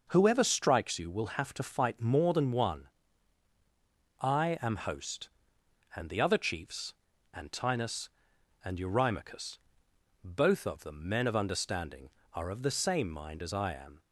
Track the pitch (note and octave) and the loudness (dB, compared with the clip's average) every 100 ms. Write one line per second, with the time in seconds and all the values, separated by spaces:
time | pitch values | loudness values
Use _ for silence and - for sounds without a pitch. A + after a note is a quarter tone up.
0 | _ F3 G#3 A#3+ A#3 - - B2 - - | _ 6 6 6 4 4 6 6 4 -6
1 | E2+ F#2+ A2 - C3+ - C3 - B2 - | -4 -4 -2 -2 -4 -4 -6 0 0 0
2 | A2+ C#3 E3+ E3+ C3+ A#2+ G#2+ D2 - _ | 2 4 4 2 2 2 0 0 -12 _
3 | _ _ _ _ _ _ _ _ _ _ | _ _ _ _ _ _ _ _ _ _
4 | _ _ C3 C#3+ E3 E3 A#2+ G#2 - D2 | _ _ 0 2 2 0 -2 -2 -2 -6
5 | - - - _ _ _ _ _ _ - | -8 -10 -12 _ _ _ _ _ _ -10
6 | E2 G2 D#3+ G#3 - E2 - - - _ | -4 0 2 2 0 -6 -8 -10 -10 _
7 | _ _ _ F2 D2 - B2 B2 A#2 - | _ _ _ -10 -10 -4 0 0 -2 -6
8 | - _ _ _ _ _ F#2+ F2+ F#2 G#2+ | -10 _ _ _ _ _ -8 -4 0 4
9 | C3 G2 - - - - _ _ _ _ | 4 0 -6 -12 -12 -14 _ _ _ _
10 | _ _ F#2 F2+ D#3+ G3 - D#2 D#2+ D2 | _ _ -10 2 2 2 -2 -8 -12 -8
11 | E2+ A2 B2 G#2+ G2 F#2 - F#2 D#2+ C2+ | -2 0 2 2 0 -2 -2 -4 -4 -10
12 | - _ _ E2 F2 G#2+ C3+ - - F3+ | -18 _ _ -6 -6 -2 -2 0 0 0
13 | G2 D#2 D2+ D#2 E2+ G2 G2 C#2 C#2+ C#2+ | -2 -4 -8 -8 -4 -2 -2 -4 -12 -20
14 | _ | _